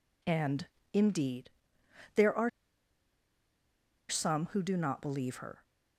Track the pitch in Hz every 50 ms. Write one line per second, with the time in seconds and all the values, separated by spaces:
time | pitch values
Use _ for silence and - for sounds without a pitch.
0 | _ _ _ _ _ 175 170 160 151 139 143 139 - - _ _ _ _ - 196
1 | 214 208 185 175 143 131 123 123 - - _ _ _ _ _ _ _ _ - -
2 | - - _ 220 208 208 - - 226 240 _ _ _ _ _ _ _ _ _ _
3 | _ _ _ _ _ _ _ _ _ _ _ _ _ _ _ _ _ _ _ _
4 | _ - - - - 175 156 147 175 - - 208 175 185 190 175 165 139 - -
5 | - 147 139 143 127 127 - - - - - - _ _ _ _ _ _ _